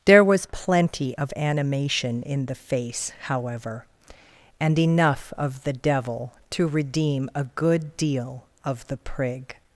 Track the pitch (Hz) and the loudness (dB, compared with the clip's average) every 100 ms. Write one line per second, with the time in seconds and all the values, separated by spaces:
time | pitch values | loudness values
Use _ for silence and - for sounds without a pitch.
0 | - 202 196 196 - - - 175 170 - | 10 8 8 4 0 -8 2 2 2 0
1 | 135 123 143 - 147 147 143 139 143 - | -6 -4 -6 -4 -2 0 0 0 -2 -2
2 | 123 120 135 139 127 131 - 127 120 - | -4 -4 -4 -4 -4 -8 -4 -4 -4 -8
3 | - - - 131 123 120 117 113 - _ | -10 -10 -6 -4 -4 -8 -8 -10 -14 _
4 | _ - - - _ _ 156 160 165 165 | _ -20 -20 -20 _ _ 2 4 4 6
5 | 160 135 - - 143 131 147 131 151 139 | 4 2 -6 -6 -6 -4 -8 -2 0 0
6 | 123 117 120 - _ - 165 151 139 156 | -2 -8 -10 -14 _ -2 0 0 -2 0
7 | 156 139 139 143 131 - 160 170 151 - | 0 0 -4 -6 -6 -2 0 0 -2 -4
8 | 151 131 120 127 _ _ 147 123 - 135 | -2 -2 -4 -12 _ _ -8 -8 -8 -10
9 | - - 131 127 131 - _ | -8 -4 -4 -4 -14 -20 _